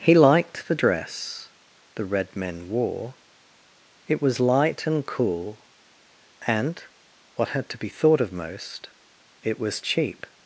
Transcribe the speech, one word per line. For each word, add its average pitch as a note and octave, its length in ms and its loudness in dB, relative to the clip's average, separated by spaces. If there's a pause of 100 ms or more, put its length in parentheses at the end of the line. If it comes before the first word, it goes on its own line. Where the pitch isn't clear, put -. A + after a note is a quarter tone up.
He E3 120 8
liked D#3+ 520 6
the E3+ 60 -2
dress - 760 -2 (440)
the G#2+ 120 -6
red F#2+ 300 -4
men F2 340 -8
wore. G#2+ 440 -4 (960)
It D3+ 120 0
was C3 200 0
light C3+ 480 2
and D#3 180 0
cool, G2+ 540 -4 (880)
and, A#2+ 360 -2 (520)
what A#2 140 0
had C3 200 -6
to - 80 -10
be G#2+ 100 -8
thought D#3 320 4
of G#2 120 0
most, F2 580 -10 (540)
it A2 160 -4
was G#2+ 200 -4
cheap. - 460 -4 (200)